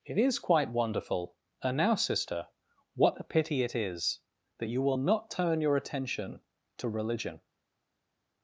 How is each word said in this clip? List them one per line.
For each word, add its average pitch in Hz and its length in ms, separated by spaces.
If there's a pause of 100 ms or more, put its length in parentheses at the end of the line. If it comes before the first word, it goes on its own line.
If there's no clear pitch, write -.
It 139 140
is 247 220
quite 151 320
wonderful, 104 640 (260)
and 131 160
now, 190 160
sister, - 540 (480)
what 135 240
a - 40
pity 151 380
it 123 140
is 92 440 (380)
that 113 120
you 123 120
will 135 160
not 160 340
turn 165 300
your 147 160
attention 131 640 (380)
to 123 100
religion. 110 540 (1040)